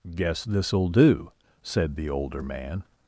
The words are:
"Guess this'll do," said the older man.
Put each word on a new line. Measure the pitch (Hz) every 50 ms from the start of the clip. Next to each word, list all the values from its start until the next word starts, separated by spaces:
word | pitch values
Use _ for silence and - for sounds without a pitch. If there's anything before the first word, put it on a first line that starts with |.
| - 92 82
"Guess | 82 92 85 82 - -
this'll | 110 101 98 92 - - 95 92
do," | 90 87 113 151 156 98 64 - - _ _ _ _ _ _
said | _ - - 104 82 76 69
the | 73 78 76
older | 69 69 71 67 71 69
man. | 65 67 67 65 65 67 87 98 - _ _ _ _